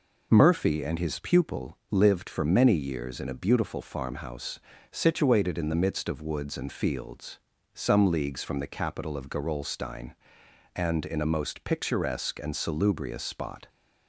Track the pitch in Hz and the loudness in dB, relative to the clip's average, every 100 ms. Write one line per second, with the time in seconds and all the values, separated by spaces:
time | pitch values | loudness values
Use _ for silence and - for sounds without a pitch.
0 | _ _ _ 107 156 175 87 76 69 85 | _ _ _ 8 8 6 0 0 -2 -2
1 | 82 - - 180 170 - 64 - _ 95 | -2 -4 2 2 2 -6 -8 -14 _ 4
2 | 104 92 - - 78 101 131 85 69 62 | 6 4 -4 -2 2 6 6 4 0 -6
3 | 62 62 67 65 95 120 104 69 - - | -6 -6 -8 -4 2 2 2 -6 -6 -6
4 | 65 62 67 60 - - _ - _ - | -4 -6 -10 -10 -12 -14 _ -20 _ 0
5 | 165 - 139 113 90 85 78 82 95 - | 0 2 4 4 2 0 0 2 2 0
6 | - 69 76 76 73 71 69 - 87 65 | -6 -6 -4 -4 -4 -6 -8 -2 -2 -2
7 | 57 58 - - _ _ _ - - 104 | -8 -14 -16 -18 _ _ _ -6 2 4
8 | 98 82 71 69 - 69 71 - 80 - | 6 4 0 -4 -6 -4 -4 -6 -6 -4
9 | 78 69 65 73 76 73 71 - 64 57 | -6 -6 -6 -4 -2 -4 -6 -8 -8 -8
10 | 62 - _ _ _ _ _ - 85 82 | -12 -14 _ _ _ _ _ -4 0 0
11 | 76 78 78 78 76 - - 165 - 110 | 0 -2 0 0 -2 -8 -4 -4 -2 -2
12 | 76 62 - - 73 76 - 78 101 76 | -2 -4 -6 -6 -8 -4 -4 0 0 0
13 | 64 58 - - 53 - - _ _ _ | -4 -6 -10 -8 -10 -10 -20 _ _ _